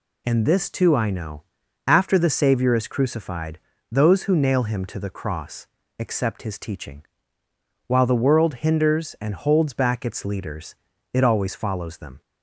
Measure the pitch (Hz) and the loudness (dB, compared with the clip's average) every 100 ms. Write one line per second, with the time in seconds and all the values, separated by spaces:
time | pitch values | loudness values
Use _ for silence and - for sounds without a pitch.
0 | _ _ 120 117 113 190 - - 180 135 | _ _ -2 2 2 2 0 2 2 4
1 | 107 92 78 76 _ _ _ _ - 160 | 0 -2 -6 -10 _ _ _ _ 2 2
2 | 185 190 160 - 139 131 127 117 - - | 4 2 2 2 2 4 4 2 0 -2
3 | 131 110 - 87 80 80 _ _ _ 120 | -2 -2 -8 -6 -6 -10 _ _ _ 2
4 | 156 190 - 175 135 131 110 101 92 101 | 4 4 2 2 2 0 0 -4 -4 -6
5 | 95 - 110 87 73 - - _ _ - | -8 -6 -4 -4 -6 -16 -20 _ _ -10
6 | 117 - 120 - 113 - - 98 - 71 | -8 -4 -6 -4 -10 -8 -8 -10 -10 -16
7 | _ _ _ _ _ _ _ _ _ 127 | _ _ _ _ _ _ _ _ _ 2
8 | 123 120 127 156 160 127 156 160 156 156 | 4 2 4 4 2 0 0 2 2 0
9 | 156 - 107 98 147 151 156 - 123 123 | -4 -8 -8 -4 2 2 2 0 -2 0
10 | 120 - 101 101 80 76 - _ _ _ | -4 -6 -6 -6 -6 -10 -14 _ _ _
11 | _ 131 127 107 95 - 104 92 85 - | _ 2 2 2 -2 -4 -4 -4 -6 -10
12 | 71 67 _ _ | -14 -16 _ _